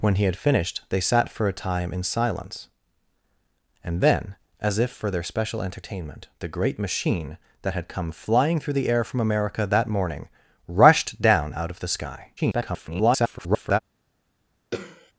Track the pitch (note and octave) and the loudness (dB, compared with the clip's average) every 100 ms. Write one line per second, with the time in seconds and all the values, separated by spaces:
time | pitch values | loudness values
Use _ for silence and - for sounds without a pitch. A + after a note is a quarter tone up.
0 | G#2+ F#2+ G2 F2+ C#3+ A#2+ E2+ - _ F#2+ | 2 4 2 2 2 2 0 -8 _ -2
1 | - A#2+ - - G#2 - F#2+ F2+ F2+ F#2 | 2 0 0 -2 -2 -2 -4 -2 -2 -4
2 | F2+ - A#2+ E2+ - - - _ _ _ | -4 -2 -2 -2 -8 -14 -18 _ _ _
3 | _ _ _ _ _ _ _ _ E2+ E2+ | _ _ _ _ _ _ _ _ -6 2
4 | C#3 F#2 - - _ _ G#2+ G2+ B2 - | 2 2 -2 -16 _ _ -2 0 -2 -2
5 | G#2 F2+ F2 - A2 A2 F#2+ F#2 - F#2+ | -4 -4 -4 -4 -4 -4 -6 -8 -10 -8
6 | D#2 - - _ F2 F2 A2 C3+ G2+ - | -8 -12 -20 _ -8 -2 -2 0 -4 -2
7 | D#3+ F#2 D2+ D#2+ _ _ G2 F2+ E2 - | -2 -2 -4 -12 _ _ -4 -4 -6 -6
8 | E2+ - - A#2 D3 E3+ D3 C#3 C3 A#2+ | -6 -6 0 2 2 0 -2 -2 2 0
9 | A2+ B2 A2 G#2+ G#2 - G2+ G#2 A2 G#2 | 0 0 0 0 0 -2 0 2 2 0
10 | F2+ C#2+ - _ _ _ - F2 C3+ F3 | -2 -4 -12 _ _ _ -4 8 8 8
11 | - - A2 F#2+ D2+ D#2+ E2 E2+ F2 - | -2 2 4 4 2 -4 -6 -6 -6 -6
12 | D2+ - - - C#3 A#2+ - F2+ - F2 | -8 -12 -18 -4 -2 -2 -4 -8 -6 0
13 | A2 B2+ A#2 - F2+ G2+ - G#2 _ _ | 2 2 0 -2 -2 -2 2 -2 _ _
14 | _ _ _ _ _ _ _ - - - | _ _ _ _ _ _ _ -10 -10 -20
15 | _ | _